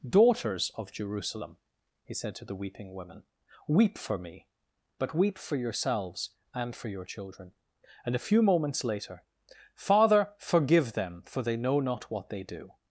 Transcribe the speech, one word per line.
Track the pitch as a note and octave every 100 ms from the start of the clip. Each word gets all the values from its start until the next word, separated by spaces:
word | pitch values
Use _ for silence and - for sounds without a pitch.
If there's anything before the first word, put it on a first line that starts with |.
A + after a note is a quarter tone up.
| B2+
"Daughters | F3 A#3 A#3 A2 F#2 -
of | - G#2
Jerusalem," | - G2+ G#2 - F2 E2 E2+ _ _ _ _
he | -
said | A2+ G#2+
to | G2
the | G#2+
weeping | G2 G2 - G2
women, | F#2 F2 - _ _ _ - -
"weep | D#3 A3+ -
for | - G2
me, | F2 F2+ _ _ _ _ _ _
but | C3
weep | D#3 G3+ -
for | -
yourselves | C#3+ A#2+ - C#3+ A2+ F#2 F2+ - _ _
and | B2+ A#2+
for | A#2 A2+
your | F#2+
children." | F#2 - G2 - F#2 _ _ _ _ -
And | -
a | B2
few | - A3
moments | G#3+ F3 D3 -
later, | A#2+ G#2 - F2+ _ _ _ - -
"Father, | - - G#3 A3 G#3 G3+ _
forgive | - E3+ C#3 E3 B2
them, | A2 F2+ F2
for | - C3+
they | A#2
know | A#2 B2+ C#3+
not | C3 A#2+ -
what | G#2+ F#2+
they | G2+
do." | F#2 E2+ F#2+ _ _